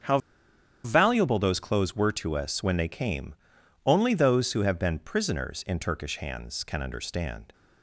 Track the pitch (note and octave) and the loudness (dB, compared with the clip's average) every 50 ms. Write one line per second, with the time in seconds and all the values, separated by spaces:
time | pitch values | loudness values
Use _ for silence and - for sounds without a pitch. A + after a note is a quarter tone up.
0 | - - C#3 D3 - _ _ _ _ _ _ _ _ _ _ _ - A#2 A2 D#3 | 0 2 0 0 0 _ _ _ _ _ _ _ _ _ _ _ -8 2 4 6
1 | F#3+ A3 B3 A#3 F#3+ C3+ A#2 G2 G2+ F#2+ F#2 - - - A2 G#2 F#2+ F2 - G#2 | 6 6 4 4 2 2 2 2 4 2 2 0 -2 0 0 0 0 0 0 0
2 | G#2 G#2+ G#2 - - E2 D#2 D2 C#2+ D#2 - - - F#2+ F2+ E2+ E2 D#2+ - - | 0 0 0 -2 -4 -2 -2 -2 -4 -4 -6 -2 0 0 2 2 0 -2 -4 -6
3 | C3+ A2+ D2+ C#2 B1+ C#2+ - _ _ _ _ _ _ _ _ _ _ B2+ D3 F#3+ | -4 -4 -4 -4 -8 -12 -16 _ _ _ _ _ _ _ _ _ _ 4 4 4
4 | A3+ B3+ A#3 D#3 D3 C3 B2 B2+ B2 - - A2+ G2+ G2+ F#2 E2+ F#2+ F2 D#2+ D2+ | 4 2 4 4 4 4 4 4 2 0 0 0 2 2 0 0 0 0 -2 -2
5 | - - - G#3+ G#3+ F3+ F2+ C#2 B1+ - - - - - F2+ E2 - - D#2 - | -6 -4 -4 -2 -2 -2 -2 -4 -4 -6 -8 -10 -6 -4 -4 -2 -2 -4 -4 -4
6 | - C#2+ - - D#2+ C#2+ B1+ A#1+ A#1 A#1 - - - - - D2+ C2+ B1+ A#1+ A1+ | -4 -8 -8 -8 -8 -8 -8 -8 -10 -10 -10 -10 -8 -6 -6 -6 -4 -6 -6 -8
7 | - - - F2 E2+ C#2 A1+ A1 G#1+ - _ _ _ _ _ _ | -10 -6 -4 -4 -4 -4 -6 -10 -14 -20 _ _ _ _ _ _